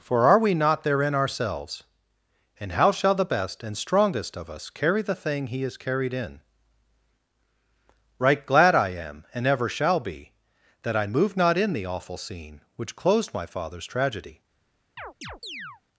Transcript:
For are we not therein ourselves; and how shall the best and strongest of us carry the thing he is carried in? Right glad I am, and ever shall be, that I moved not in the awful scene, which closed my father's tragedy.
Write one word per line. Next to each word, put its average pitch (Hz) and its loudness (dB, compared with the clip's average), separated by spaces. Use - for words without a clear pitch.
For 120 4
are 180 8
we 214 2
not 151 2
therein 143 2
ourselves; 113 -2
and 98 -8
how 135 4
shall 196 2
the 190 0
best 107 -4
and 107 -6
strongest 180 0
of 82 -10
us 78 -12
carry 185 0
the 202 -4
thing 143 -4
he 131 -6
is 127 -6
carried 131 -4
in? 87 -8
Right 139 2
glad 165 6
I 110 4
am, 78 -10
and 120 -4
ever 127 2
shall 160 0
be, 80 -10
that 113 -4
I 107 0
moved 156 0
not 170 2
in 202 -2
the 104 -4
awful 90 -8
scene, 76 -14
which 113 -8
closed 208 0
my 90 -4
father's 85 -8
tragedy. 123 -4